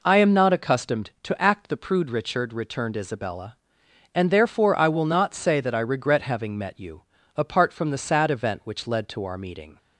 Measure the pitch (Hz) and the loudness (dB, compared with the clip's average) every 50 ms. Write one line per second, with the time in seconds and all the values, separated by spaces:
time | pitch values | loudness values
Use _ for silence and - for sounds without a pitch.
0 | _ 170 190 208 208 202 202 190 190 190 185 - - - 135 123 - - 127 110 | _ 4 6 6 6 6 6 6 6 4 4 2 2 0 0 0 2 -4 -4 -4
1 | 101 - _ _ - - - - 190 196 208 - _ _ 151 - - - 190 185 | -4 -8 _ _ -6 -6 -4 2 2 2 2 0 _ _ -8 -8 -4 -2 0 0
2 | 170 131 117 113 - - - 123 123 113 113 117 110 _ - 131 117 113 107 107 | 0 0 -4 -4 -4 -2 -4 -4 -4 -4 -4 -8 -8 _ -4 -4 -4 -2 -4 -6
3 | 98 - 110 98 98 92 87 92 90 107 - _ _ _ _ _ _ _ _ _ | -6 -6 -8 -8 -6 -8 -8 -8 -12 -14 -16 _ _ _ _ _ _ _ _ _
4 | _ _ _ 175 180 180 190 202 233 226 - - 214 202 185 - 160 160 156 165 | _ _ _ 0 2 4 4 4 4 2 2 2 2 2 4 4 2 2 2 0
5 | 160 156 165 180 196 - - - - 180 156 143 120 127 117 113 117 113 135 135 | 0 0 2 0 0 0 -4 -2 0 0 0 2 0 -2 -2 -2 -2 -2 -4 -2
6 | 123 135 147 143 - 131 127 110 113 107 104 104 101 92 - - 98 82 80 82 | 2 2 2 2 2 -2 -4 -4 -4 -6 -6 -6 -8 -8 -10 -12 -14 -14 -14 -16
7 | _ _ _ _ _ _ _ - 151 _ - 185 175 - - - 175 156 139 131 | _ _ _ _ _ _ _ -6 -6 _ 2 2 2 2 2 -4 -4 -4 -4 -6
8 | - - 165 151 156 156 147 113 - 113 101 - _ 113 104 - - 117 117 113 | -2 0 0 2 2 0 0 -2 -2 -4 -4 -4 _ -10 -10 -10 -6 -4 -4 -4
9 | 107 - - 113 98 92 90 92 95 92 87 80 76 76 76 _ _ _ _ | -4 -6 -8 -8 -8 -6 -8 -8 -10 -10 -12 -14 -16 -18 -20 _ _ _ _